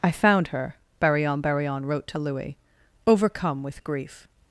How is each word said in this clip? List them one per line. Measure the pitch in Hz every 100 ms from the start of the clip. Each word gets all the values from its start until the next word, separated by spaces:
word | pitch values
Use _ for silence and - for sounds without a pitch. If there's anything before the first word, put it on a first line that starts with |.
"I | 180
found | - 208 202 165
her," | 135 131 - _ _
Barillon | 160 147 147 143
Barillon | 147 143 147 139
wrote | 135 147 -
to | 156
Louis, | 147 135 - - _ _ _ _
"overcome | - 214 208 - 175 139
with | 139 -
grief. | - 143 131 - - _ _